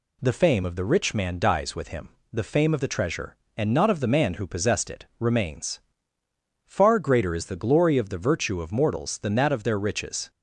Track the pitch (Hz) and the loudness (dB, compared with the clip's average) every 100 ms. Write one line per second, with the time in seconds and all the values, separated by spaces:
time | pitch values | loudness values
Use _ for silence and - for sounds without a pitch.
0 | _ _ 127 - 175 110 90 87 95 185 | _ _ -2 4 4 4 0 -4 0 0
1 | - 110 92 87 107 80 71 87 80 78 | 0 -2 -2 0 2 2 -2 -8 -8 -10
2 | - _ _ 113 - 147 156 147 139 - | -12 _ _ -8 -2 0 2 0 -2 -2
3 | 90 78 67 _ _ - 107 131 214 170 | -4 -4 -10 _ _ -4 0 2 2 2
4 | 117 143 117 85 95 90 104 110 - - | 2 2 0 -2 -6 -2 0 0 -2 -12
5 | - _ 117 117 87 69 - - _ _ | -16 _ 0 0 -2 -6 -10 -10 _ _
6 | _ _ _ _ _ _ _ - 202 226 | _ _ _ _ _ _ _ 2 4 4
7 | 135 123 92 85 - 90 110 151 175 135 | 2 2 2 -4 -6 -6 2 4 4 2
8 | 101 92 107 160 - 90 82 110 151 85 | 0 -2 0 0 -2 -4 -4 0 0 -2
9 | 73 - 107 107 143 131 113 107 104 - | -8 -6 -2 2 2 0 0 0 -2 -4
10 | - - - _ | -8 -10 -12 _